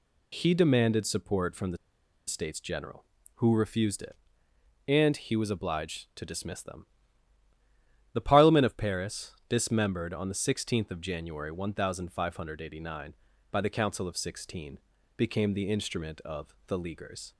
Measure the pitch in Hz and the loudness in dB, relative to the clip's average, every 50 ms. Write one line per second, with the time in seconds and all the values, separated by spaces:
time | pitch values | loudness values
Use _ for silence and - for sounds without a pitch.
0 | _ _ _ _ _ _ - - - 170 175 170 180 151 131 120 117 113 110 110 | _ _ _ _ _ _ -10 0 2 2 6 6 6 6 8 6 6 6 4 2
1 | 101 - - 104 - - 104 95 90 85 - - 101 92 87 - _ _ _ _ | 0 0 -4 -4 -2 0 0 0 0 -2 -2 -4 -6 -4 -6 -8 _ _ _ _
2 | _ _ _ _ _ - - - 82 78 78 - - - 85 76 71 - - - | _ _ _ _ _ -10 -6 -6 -6 -6 -6 -8 -8 -6 -6 -6 -8 -10 -16 -18
3 | _ _ _ _ _ - _ - 120 117 113 110 107 - - 113 110 104 98 - | _ _ _ _ _ -20 _ 2 4 4 4 4 2 0 2 0 0 0 0 -4
4 | - - - _ _ _ _ _ _ _ _ _ _ _ _ _ _ - 139 151 | -10 -14 -14 _ _ _ _ _ _ _ _ _ _ _ _ _ _ 2 4 4
5 | 156 151 143 - - - 113 110 110 101 104 85 98 87 80 78 80 80 - - | 4 4 2 0 -4 -2 0 0 0 0 -2 -2 -2 -2 -2 -2 -4 -6 -10 -14
6 | - _ _ - - 78 85 - - 85 80 - - - - - - _ _ _ | -14 _ _ -14 -10 -8 -8 -8 -8 -8 -10 -10 -12 -14 -16 -16 -20 _ _ _
7 | _ _ _ _ _ _ _ _ _ _ _ _ _ _ _ _ _ _ _ _ | _ _ _ _ _ _ _ _ _ _ _ _ _ _ _ _ _ _ _ _
8 | _ _ _ 117 - - 143 147 151 160 160 147 131 110 - - 107 104 95 90 | _ _ _ -2 4 8 8 10 10 10 8 8 4 4 0 -2 -4 -2 -2 -2
9 | 92 104 - - - - - _ _ _ 117 117 - - 117 110 107 101 92 87 | -4 -6 -8 -10 -12 -14 -18 _ _ _ 0 0 2 2 2 2 2 2 0 -4
10 | 85 85 85 78 95 95 98 - - - 131 - - - 127 113 101 - 95 85 | -6 -6 -6 -4 -4 -4 -4 -2 0 0 0 -2 -2 0 0 0 0 -2 -8 -8
11 | 82 95 90 85 82 82 78 76 73 78 80 90 98 104 98 - 101 95 90 87 | -6 -6 -6 -4 -6 -8 -8 -8 -8 -8 -6 -4 -6 -4 -2 0 -2 -2 0 -4
12 | 90 82 - - 87 87 - - 87 78 78 76 80 78 78 80 80 82 78 76 | -6 -8 -4 -4 -4 -4 -4 -8 -8 -8 -8 -10 -10 -10 -10 -10 -8 -8 -8 -8
13 | 71 76 - _ _ _ _ _ _ _ - 104 95 104 - - 110 104 - - | -10 -12 -16 _ _ _ _ _ _ _ -2 -2 -2 0 0 0 -2 0 0 -4
14 | 95 87 85 - - 87 - - - - - 90 76 71 - - _ _ _ _ | -6 -4 -4 -6 -6 -6 -8 -10 -14 -10 -10 -10 -10 -10 -14 -16 _ _ _ _
15 | _ _ _ - 120 113 - 110 107 104 98 101 101 92 107 104 98 - - 92 | _ _ _ -2 -2 0 2 0 2 2 0 0 0 0 -2 -2 -2 -4 -6 -6
16 | 80 78 78 - - - 78 73 76 - _ _ _ - 101 92 87 87 78 - | -6 -6 -10 -12 -10 -8 -8 -8 -8 -10 _ _ _ -6 -4 -4 -4 -6 -8 -10
17 | - - - - - - _ | -14 -16 -14 -16 -16 -16 _